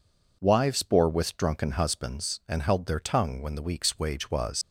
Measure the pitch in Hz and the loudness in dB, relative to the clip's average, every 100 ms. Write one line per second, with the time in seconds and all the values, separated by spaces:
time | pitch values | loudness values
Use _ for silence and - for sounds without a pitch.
0 | _ _ _ _ 95 107 139 127 - 95 | _ _ _ _ 4 4 4 -2 4 6
1 | 82 82 82 - 87 78 76 76 78 - | 6 2 -2 0 -2 0 -2 0 -2 -2
2 | 64 67 - - - 80 76 92 85 78 | -6 -6 -8 -10 -6 -4 0 0 0 -4
3 | - 135 82 65 76 73 78 85 - - | 0 0 0 -4 -6 -6 -6 -2 -4 -2
4 | 78 71 - 67 57 - - | -4 -4 -4 -4 -2 -6 -8